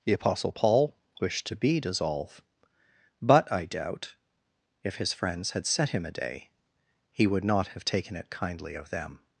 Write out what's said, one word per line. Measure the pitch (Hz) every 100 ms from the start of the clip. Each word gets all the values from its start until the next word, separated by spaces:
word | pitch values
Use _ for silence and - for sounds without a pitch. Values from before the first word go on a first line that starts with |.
The | -
Apostle | 98 104 92 95
Paul | - 110 117 151 _ _ -
wished | 92 - -
to |
be | 104 127 165
dissolve; | 92 92 80 73 - - _ _ _ _ _ _ _ _
but, | 120 143 -
I | 95
doubt, | 85 82 85 - - - _ _ _ _ _ _
if | 98 -
his | 95
friends | - 92 87 -
had | 92
set | - - 147
him | 98
a | 82
day, | - 62 64 - _ _ _ _ _ _
he | - 104
would | 98
not | 101 104 92
have | -
taken | - 98 -
it | 87 -
kindly | - 90 85 78
of | 73 71
them." | 85 76 71 _ _